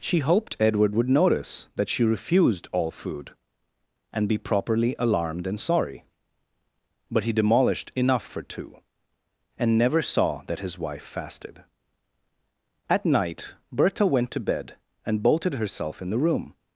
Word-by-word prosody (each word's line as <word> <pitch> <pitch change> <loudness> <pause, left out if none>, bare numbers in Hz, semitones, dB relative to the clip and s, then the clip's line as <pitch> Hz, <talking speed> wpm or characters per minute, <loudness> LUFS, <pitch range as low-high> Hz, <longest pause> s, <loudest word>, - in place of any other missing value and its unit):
She 175 - +2
hoped 170 +10 +1
Edward 105 -1 +3
would 120 +2 +2
notice 135 +3 +2
that - - -1
she - - +1
refused 115 - +2
all 85 -3 0
food, 75 -2 -9 0.8
and 105 -1 -1
be 105 0 0
properly 115 +4 0
alarmed 90 -7 -1
and 100 +2 -3
sorry. 170 - 0 1.1
But - - +1
he 115 - 0
demolished 110 +3 +2
enough 130 -2 +2
for - - -8
two, - - -11 0.8
and 115 -1 +3
never 125 +8 +3
saw 140 - +1
that - - -4
his 90 -2 -6
wife 75 -3 -6
fasted. - - -8 1.3
At - - +2
night 85 -1 0 0.2
Bertha 200 +2 +3
went 125 -7 +1
to - - -3
bed - - -4 0.3
and 110 -1 -1
bolted 165 +8 +2
herself 105 - -4
in 90 - -6
the 110 - -1
room. 160 +5 0
110 Hz, 145 wpm, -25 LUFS, 100-130 Hz, 1.3 s, Edward